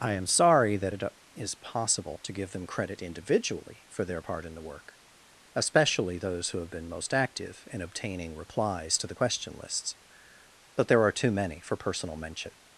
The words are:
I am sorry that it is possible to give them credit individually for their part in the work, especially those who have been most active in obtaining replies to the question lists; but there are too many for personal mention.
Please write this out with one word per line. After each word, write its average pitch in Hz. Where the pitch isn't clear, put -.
I 110
am 95
sorry 131
that 95
it 98
is -
possible 98
to -
give 95
them 90
credit -
individually 87
for -
their 87
part 85
in 80
the 80
work, 76
especially 117
those 90
who 98
have 82
been 85
most 85
active 104
in 104
obtaining 90
replies 82
to -
the 95
question -
lists; -
but 131
there 117
are 101
too -
many 95
for -
personal 90
mention. 80